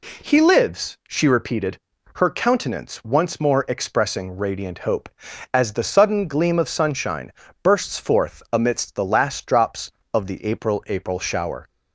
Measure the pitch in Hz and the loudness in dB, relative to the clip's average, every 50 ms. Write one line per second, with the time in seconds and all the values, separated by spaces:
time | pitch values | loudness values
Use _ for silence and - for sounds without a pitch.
0 | - - - - - - 285 302 311 339 370 269 143 90 87 - - - - _ | -18 -18 -20 -18 -2 2 4 6 6 6 6 6 4 2 -2 -8 -12 -12 -12 _
1 | _ _ - - - 143 127 117 - - 123 107 92 92 90 - _ _ _ _ | _ _ -2 2 4 4 4 2 0 -2 -4 -2 -2 -4 -6 -8 _ _ _ _
2 | _ - _ - 185 170 165 - - 240 254 240 - 135 - 76 - - - - | _ -20 _ 0 0 0 0 -2 0 0 0 0 -2 -4 -6 -6 -8 -12 -16 -16
3 | - 110 120 151 180 175 - - 156 147 135 135 135 - 127 - - - - 120 | -6 0 0 0 0 0 -4 -2 0 2 2 2 0 -2 -4 -6 -6 -2 0 0
4 | 107 - - 107 92 92 92 92 101 98 98 92 98 92 90 - - 110 101 - | 0 0 -2 -6 -6 -8 -6 -4 -4 -4 -4 -4 -6 -8 -8 -6 -2 -2 -2 -2
5 | _ - _ _ - - - - - _ - 127 127 107 107 123 113 - - 196 | _ -12 _ _ -20 -18 -18 -18 -8 _ 0 0 0 0 -2 -4 -4 2 6 6
6 | 208 196 214 208 202 156 139 151 170 175 170 170 160 - - - 160 151 139 - | 6 6 4 -2 -2 -2 -2 0 0 2 2 0 -2 -2 -2 -2 0 0 0 -4
7 | - 101 82 71 62 - _ _ - - - _ _ 185 202 190 - - - - | -4 -4 -4 -6 -8 -14 _ _ -20 -20 -20 _ _ 2 2 2 0 -8 -10 -8
8 | - - 131 104 82 76 - - - _ - 117 117 123 117 - - - _ - | -2 2 2 2 2 0 -6 -18 -8 _ -2 0 2 0 0 -2 -6 -8 _ -4
9 | 98 95 104 117 139 143 - - - - 131 120 113 - - - - - _ _ | -2 2 2 2 2 0 -4 -10 -4 2 2 2 2 2 -2 -14 -14 -14 _ _
10 | _ _ - 110 98 92 95 - - 107 101 - - 110 104 101 - - 104 92 | _ _ -2 -2 -2 -2 -8 -6 -4 -4 -4 -2 -2 -2 -2 -2 -4 -4 -6 -6
11 | _ - 92 92 - - - 90 85 85 69 62 - _ _ _ _ _ | _ -4 -6 -6 -4 -4 -4 -4 -4 -4 -6 -8 -12 _ _ _ _ _